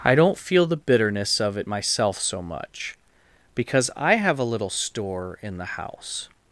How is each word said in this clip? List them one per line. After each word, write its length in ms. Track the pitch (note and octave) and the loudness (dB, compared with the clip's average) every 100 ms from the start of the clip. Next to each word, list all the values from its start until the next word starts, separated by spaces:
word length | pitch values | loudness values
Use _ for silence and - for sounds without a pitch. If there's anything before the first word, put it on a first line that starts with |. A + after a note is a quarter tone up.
I 120 | B2 | 6
don't 220 | C3+ F3 - | 6 6 2
feel 280 | - F3+ | 2 4
the 140 | E3+ E3 | 4 0
bitterness 600 | - B2 G#2+ G2+ G2+ - | 4 4 4 0 -2 0
of 180 | G#2 G2+ | 0 -2
it 120 | - | -4
myself 520 | G#2 - - G#2 F#2 | -4 -2 2 0 0
so 220 | - F#2+ | -6 -6
much, 540 | F2 D#2 - - - - _ _ _ _ _ - | -8 -8 -10 -12 -12 -14 _ _ _ _ _ -6
because 340 | A#2 C3 B2+ - | 0 2 0 -2
I 180 | D#3 A3 | 2 4
have 220 | G3 C#3 | 2 0
a 60 | |
little 260 | A#2+ A2+ G2 | 0 0 -2
store 680 | - - - G2 F#2 F#2 - | -4 -6 -4 -4 -4 -6 -8
in 160 | G#2 F#2 | -10 -8
the 180 | F2+ - | -8 -8
house. 520 | - - - - - _ _ | -10 -12 -10 -10 -12 _ _